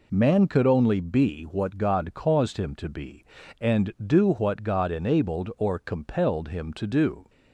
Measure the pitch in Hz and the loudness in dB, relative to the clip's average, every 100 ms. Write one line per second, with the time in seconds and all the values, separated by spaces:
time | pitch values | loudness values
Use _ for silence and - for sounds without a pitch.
0 | _ 95 120 190 190 139 127 131 120 101 | _ 2 4 4 4 4 4 4 4 2
1 | 85 123 131 76 82 95 95 98 104 95 | 0 2 0 -2 -8 -4 -4 -2 0 0
2 | 85 - 160 156 120 - 85 67 80 73 | -2 -4 0 2 0 -2 -6 -6 -10 -10
3 | 65 - _ - - - 113 110 101 - | -12 -14 _ -20 -20 -6 0 0 0 -4
4 | 104 160 202 120 104 101 107 95 90 82 | 2 4 4 2 -2 -2 -2 0 0 -2
5 | 95 160 104 82 92 - 104 87 - 82 | 0 0 0 -4 -6 -2 -2 -2 -6 -8
6 | 76 - 170 80 76 87 80 - 104 135 | -6 -2 -2 -2 -6 -8 -8 -8 -4 0
7 | 143 - - _ _ | 0 -2 -18 _ _